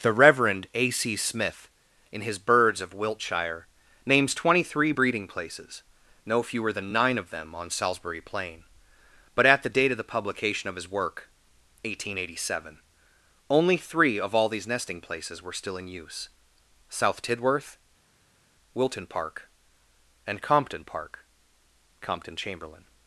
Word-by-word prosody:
The 115 Hz, -2 st, +3 dB
Reverend 120 Hz, -7 st, +7 dB
A 125 Hz, +1 st, +3 dB
C 120 Hz, -2 st, 0 dB
Smith, -, -, -2 dB, 0.4 s
in 105 Hz, -, -9 dB
his 105 Hz, -2 st, -5 dB
"Birds 110 Hz, -1 st, +5 dB
of 95 Hz, +1 st, -10 dB
Wiltshire," 85 Hz, -6 st, -4 dB, 0.4 s
names 135 Hz, 0 st, +5 dB
twenty 170 Hz, +3 st, +4 dB
three 150 Hz, -1 st, +1 dB
breeding 125 Hz, -7 st, +1 dB
places, -, -, -10 dB, 0.4 s
no 115 Hz, +2 st, +1 dB
fewer 110 Hz, -2 st, -2 dB
than 100 Hz, 0 st, -7 dB
nine 120 Hz, +2 st, +4 dB
of 100 Hz, -6 st, -6 dB
them 80 Hz, +1 st, -10 dB
on 85 Hz, +1 st, -10 dB
Salisbury 90 Hz, -3 st, -3 dB
Plain; 85 Hz, -4 st, -9 dB, 0.7 s
but -, -, +7 dB
at 140 Hz, 0 st, +8 dB
the -, -, -3 dB
date 135 Hz, 0 st, +4 dB
of 125 Hz, -, -1 dB
the 110 Hz, -, -5 dB
publication 105 Hz, -2 st, -3 dB
of 95 Hz, -, -9 dB
his 90 Hz, 0 st, -10 dB
work, 100 Hz, -, -5 dB, 0.5 s
eighteen 100 Hz, -2 st, -5 dB
eighty 85 Hz, -3 st, -4 dB
seven, -, -, -6 dB, 0.7 s
only 165 Hz, +6 st, +5 dB
three 150 Hz, -8 st, +2 dB
of 100 Hz, +2 st, -4 dB
all 110 Hz, 0 st, +4 dB
these 110 Hz, -1 st, -6 dB
nesting 120 Hz, -8 st, -4 dB
places -, -, -9 dB
were -, -, -13 dB
still 95 Hz, -2 st, -7 dB
in 90 Hz, 0 st, -11 dB
use: 90 Hz, -3 st, -11 dB, 0.6 s
South -, -, 0 dB
Tidworth, 130 Hz, +4 st, -1 dB, 1.0 s
Wilton 130 Hz, +1 st, -2 dB
Park, -, -, -8 dB, 0.8 s
and -, -, -6 dB
Compton 145 Hz, -3 st, +2 dB
Park, -, -, -11 dB, 0.8 s
Compton -, -, -7 dB
Chamberlain. -, -, -10 dB
110 Hz, 150 wpm, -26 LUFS, 95-130 Hz, 1.0 s, at